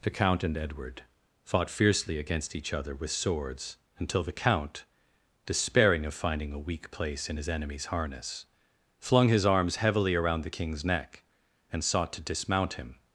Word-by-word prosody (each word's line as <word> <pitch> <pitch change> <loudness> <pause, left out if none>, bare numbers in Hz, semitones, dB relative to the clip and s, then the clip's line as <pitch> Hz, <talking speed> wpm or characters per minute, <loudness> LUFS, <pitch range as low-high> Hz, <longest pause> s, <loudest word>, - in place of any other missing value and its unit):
The - - +1
Count 90 -1 +2
and 80 -4 -1
Edward 75 -4 -8 0.4
fought - - 0
fiercely 105 -5 +3
against 75 +1 -4
each - - -5
other 70 -1 -4
with 70 - -6
swords; 65 -3 -3 0.2
until - - -1
the - - -6
Count, 75 0 0 0.6
despairing 75 -2 +4
of 75 - -6
finding 75 -2 -3
a 75 - -8
weak 80 +2 -8
place 75 -2 -5
in 75 - -5
his 75 +2 -7
enemy's 75 -3 -4
harness, 75 -8 -5 0.5
flung 125 -1 +6
his 110 -3 +5
arms 95 -3 +4
heavily 105 -4 +3
around 85 -2 +1
the 80 - -8
king's 80 -3 -6
neck 90 -7 -2 0.5
and - - -3
sought - - +1
to - - -8
dismount 95 -1 -1
him. - - -12
80 Hz, 170 wpm, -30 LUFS, 75-90 Hz, 0.6 s, flung